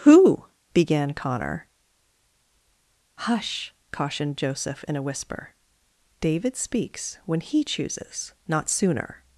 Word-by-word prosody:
"Who" 335 Hz, +6 st, +11 dB, 0.3 s
began 150 Hz, -4 st, +4 dB
Connor. -, -, -4 dB, 1.5 s
"Hush," 235 Hz, -1 st, -2 dB, 0.2 s
cautioned 145 Hz, 0 st, -3 dB
Joseph 140 Hz, -1 st, -3 dB
in 150 Hz, -, -2 dB
a 140 Hz, -, -2 dB
whisper. 140 Hz, 0 st, -7 dB, 0.7 s
"David 165 Hz, +11 st, 0 dB
speaks -, -, -3 dB
when 165 Hz, -1 st, 0 dB
he 300 Hz, -, +1 dB
chooses 295 Hz, -, -5 dB
not 155 Hz, -2 st, 0 dB
sooner." 165 Hz, -, +1 dB
155 Hz, 100 wpm, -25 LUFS, 145-230 Hz, 1.5 s, Who